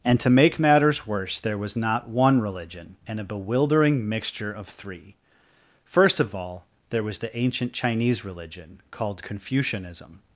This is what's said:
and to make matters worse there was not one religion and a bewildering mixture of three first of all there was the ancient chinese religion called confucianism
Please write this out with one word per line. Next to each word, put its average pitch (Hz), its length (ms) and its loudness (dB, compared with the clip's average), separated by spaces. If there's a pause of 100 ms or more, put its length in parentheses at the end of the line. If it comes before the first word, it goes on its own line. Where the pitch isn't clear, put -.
and 120 180 4
to 135 100 2
make 139 260 6
matters 147 480 4
worse 98 340 -6
there 107 180 -4
was 101 180 -6
not 113 340 -2
one 127 320 4
religion 90 540 -8 (120)
and 110 120 -6
a 107 40 -8
bewildering 127 840 2
mixture 110 420 -6
of 104 160 -12
three 95 480 -14 (680)
first - 340 4
of 107 140 -2
all 90 340 -10 (220)
there 113 140 -2
was 107 160 -6
the - 180 -10
ancient 120 360 -2
chinese 117 520 0
religion 85 540 -14 (100)
called 104 320 -6
confucianism 98 1000 -6 (140)